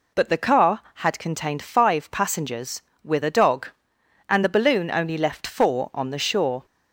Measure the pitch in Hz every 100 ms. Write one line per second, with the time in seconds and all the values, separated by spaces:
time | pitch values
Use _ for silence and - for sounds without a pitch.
0 | _ - 180 165 - 269 170 214 _ -
1 | 165 - 165 160 156 147 - - 233 160
2 | - - 196 - 139 120 127 - _ _
3 | 151 151 147 185 180 131 - _ _ _
4 | _ _ - 196 196 214 247 233 170 -
5 | 165 160 156 - - - 208 127 - -
6 | 131 143 - 208 143 127 _ _ _